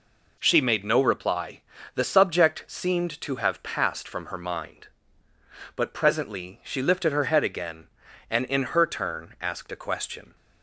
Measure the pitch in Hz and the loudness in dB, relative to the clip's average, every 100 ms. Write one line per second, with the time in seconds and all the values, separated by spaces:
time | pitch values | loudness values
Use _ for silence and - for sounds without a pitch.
0 | _ _ _ _ - 160 131 110 104 117 | _ _ _ _ 2 4 4 0 4 4
1 | 131 104 104 87 85 - _ - - - | 4 2 0 -2 -4 -12 _ -20 -8 -4
2 | 123 190 190 160 156 - - - 180 175 | 4 6 6 6 4 2 -14 -4 0 0
3 | 175 - - 127 104 - - - 113 - | -2 -4 -6 -2 -2 -2 -8 0 0 0
4 | - 92 85 90 87 85 80 - - _ | -8 -8 -6 -6 -4 -4 -6 -16 -20 _
5 | _ _ _ _ _ - - - 120 - | _ _ _ _ _ -18 -12 -4 -4 2
6 | 151 151 123 101 90 98 - 135 139 180 | 2 2 -4 -6 -8 -14 -8 -2 0 2
7 | 165 143 131 156 113 92 85 80 82 _ | 2 0 2 2 2 -4 -8 -8 -18 _
8 | - - - 117 127 139 127 170 165 - | -20 -20 -2 -2 0 -2 0 0 0 0
9 | 92 80 90 - 87 85 - - - 92 | -4 -4 -12 -8 -6 -6 -10 -10 -6 -4
10 | - - - _ _ _ | -4 -8 -14 _ _ _